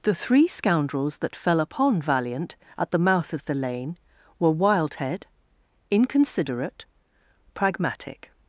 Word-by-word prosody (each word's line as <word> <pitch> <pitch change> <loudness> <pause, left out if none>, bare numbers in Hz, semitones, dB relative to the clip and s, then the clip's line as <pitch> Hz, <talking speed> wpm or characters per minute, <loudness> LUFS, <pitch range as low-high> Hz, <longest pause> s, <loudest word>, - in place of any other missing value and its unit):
The 210 -2 +2
three 260 - +4
scoundrels 150 - 0
that - - -5
fell 170 -2 +1
upon 230 - +1
Valiant 135 +2 -2 0.2
at - - -3
the 175 - +3
mouth 180 -1 +2
of 155 - -6
the 150 - -3
lane 130 +4 -5 0.4
were 165 -2 +4
Wildhead, 170 -3 0 0.7
Inconsiderate, 205 - +1 0.7
Pragmatic. - - -3
165 Hz, 120 wpm, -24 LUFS, 140-200 Hz, 0.7 s, three